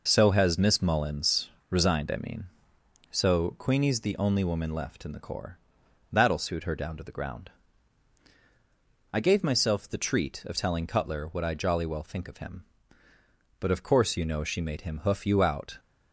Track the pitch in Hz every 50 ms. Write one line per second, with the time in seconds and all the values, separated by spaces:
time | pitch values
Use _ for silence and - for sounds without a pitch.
0 | _ - - - 107 104 95 101 95 90 82 80 95 104 - - 92 87 80 78
1 | 76 76 73 73 76 - - - - - - _ _ _ 92 90 82 92 85 76
2 | 73 - - - - - 76 - 95 90 _ _ _ _ _ _ _ _ _ _
3 | _ _ - - - 95 90 85 85 90 - _ - - 131 135 143 143 131 113
4 | - 107 - - 98 101 101 101 95 87 85 82 80 80 78 80 73 71 - -
5 | - 76 73 - - - - - - - 92 _ _ _ _ _ _ _ _ _
6 | _ _ - 104 120 117 87 80 - - 90 80 - 87 78 73 76 80 80 78
7 | 80 - - - 71 69 58 60 92 - _ _ _ _ _ _ _ _ _ _
8 | _ _ _ _ _ - _ _ _ _ _ _ _ _ _ _ _ _ _ _
9 | _ _ - 107 113 180 196 202 - 151 123 - - 117 104 101 - - - -
10 | - - - 113 76 67 - - - - - - - 92 85 82 82 - - 110
11 | 78 76 78 73 76 80 80 90 82 82 82 78 - 92 87 85 85 80 78 78
12 | 78 - - 95 85 - - - - - - 90 - _ _ _ _ _ - _
13 | _ - _ _ _ _ _ _ _ _ _ _ - 90 90 - - - 139 131
14 | 110 - - - 82 80 78 76 78 - - - 82 78 76 78 - 87 78 76
15 | - 101 98 - - 101 101 98 92 80 73 71 - - - - _ _ _ _
16 | _ _